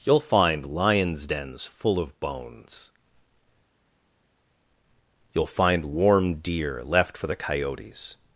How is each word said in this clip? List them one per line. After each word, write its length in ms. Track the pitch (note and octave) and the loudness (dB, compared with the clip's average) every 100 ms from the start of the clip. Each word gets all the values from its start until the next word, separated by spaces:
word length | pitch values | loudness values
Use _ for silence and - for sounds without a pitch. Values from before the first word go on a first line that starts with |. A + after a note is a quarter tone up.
You'll 180 | - D3 | 4 2
find 440 | - G#2+ F2 D#2 | 4 4 4 2
lions' 600 | C#2 D2+ G2+ G#2 F2+ D#2 D2 | -4 0 2 4 2 -2 -4
dens 400 | D2+ C#2 B1+ | -6 -6 -10
full 340 | - - A2+ F#2 | -12 -4 0 0
of 220 | D2+ - | -2 -6
bones. 720 | D2 C2+ B1 - A2 - - _ _ _ _ _ _ _ _ _ _ _ _ _ _ _ _ _ _ _ _ _ _ _ _ | -6 -6 -10 -16 -16 -16 -16 _ _ _ _ _ _ _ _ _ _ _ _ _ _ _ _ _ _ _ _ _ _ _ _
You'll 140 | E2 D#2 | -2 -2
find 460 | - F2+ F2+ D2+ | 2 2 2 -2
warm 460 | D2+ G2+ G2 F#2 D#2 | 2 4 4 2 -2
deer 440 | F2 E2+ D2 B1+ | -2 -2 -4 -6
left 320 | B1+ F2 F2 | 2 2 2
for 120 | - D2+ | -4 -6
the 80 | |
coyotes. 840 | F2 - D2 C#2 C2+ G#1+ - - - _ | -6 -4 -2 -2 -6 -12 -12 -14 -14 _